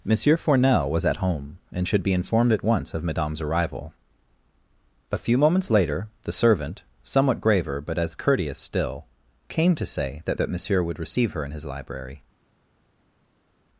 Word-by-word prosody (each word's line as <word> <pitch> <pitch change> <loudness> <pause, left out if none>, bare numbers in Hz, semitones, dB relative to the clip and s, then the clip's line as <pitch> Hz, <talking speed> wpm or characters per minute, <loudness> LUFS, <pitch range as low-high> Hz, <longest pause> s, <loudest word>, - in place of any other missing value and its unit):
Monsieur 130 +8 +5
Fournel 130 - +3
was 80 +2 0
at - - +2
home 85 -5 -4
and 90 0 -3
should 100 +1 +1
be 95 - +1
informed 115 +6 +2
at 105 - -1
once 110 -2 0
of 80 - -4
Madame's 80 -1 -3
arrival. 80 +2 -2 1.2
A - - 0
few 120 - +1
moments 155 +6 +3
later, 100 -2 +2 0.2
the - - -4
servant, 105 -12 +2 0.2
somewhat 135 - +2
graver 85 -10 +1
but 80 +3 -6
as 85 0 0
courteous 90 - 0
still, - - -3 0.4
came 170 +1 +3
to - - -4
say 70 +1 -2
that - - -2
that - - -2
Monsieur 90 +1 0
would 85 +1 -5
receive 115 +7 0
her 75 -4 -5
in 70 - -9
his 75 0 -9
library. 70 -1 -10
90 Hz, 165 wpm, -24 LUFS, 75-115 Hz, 1.2 s, Monsieur